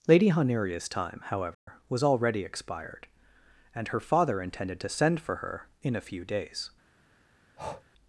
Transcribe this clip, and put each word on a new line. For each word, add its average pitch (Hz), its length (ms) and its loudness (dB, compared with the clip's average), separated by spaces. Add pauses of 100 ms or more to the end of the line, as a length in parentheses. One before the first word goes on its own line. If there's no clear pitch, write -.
Lady 180 240 8
Honoria's 117 580 0
time, 87 360 -4
however, - 500 -6 (140)
was 123 140 0
already 117 420 2
expired, - 640 -10 (680)
and 113 140 -6
her 120 100 -2
father 147 420 2
intended 92 380 -6
to 101 100 -6
send 156 300 2
for 92 180 -4
her - 300 -10 (160)
in 127 120 -2
a 101 60 -4
few 90 240 -10
days. - 460 -6 (1400)